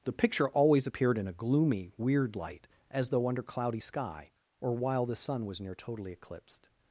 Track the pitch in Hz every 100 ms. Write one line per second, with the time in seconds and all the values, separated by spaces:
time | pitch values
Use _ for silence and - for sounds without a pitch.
0 | - - 233 - 139 143 151 143 131 -
1 | 123 113 95 87 113 143 160 104 90 -
2 | 120 143 127 101 82 78 _ _ _ 135
3 | 127 131 123 127 - - 120 113 - -
4 | 117 76 76 _ _ _ 127 120 127 131
5 | 120 113 - 127 104 95 95 92 - 110
6 | 95 87 - 85 _ - _ _ _